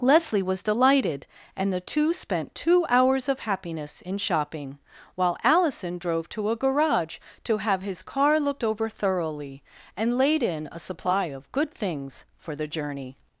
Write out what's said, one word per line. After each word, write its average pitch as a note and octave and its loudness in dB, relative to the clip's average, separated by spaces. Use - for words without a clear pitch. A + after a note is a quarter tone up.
Leslie B3 4
was F#3 -2
delighted, G#3+ 2
and G3 0
the F3+ -2
two D4+ 0
spent - -4
two F4 2
hours B3+ 2
of C4+ -2
happiness E3 -6
in F#3+ -4
shopping, D3 -2
while F3+ 0
Allison C4 2
drove E3 -2
to G#3 -4
a A3+ 0
garage C4+ 0
to G#3+ 0
have G3 0
his F#3+ -6
car D4 2
looked C#4+ -2
over A3 0
thoroughly, D#3 -2
and A#3+ 0
laid C#4+ 4
in D#3+ 0
a E3 -10
supply F#3 0
of C3+ -10
good D4 0
things D3 -6
for - -8
the D3+ -4
journey. C#3+ -6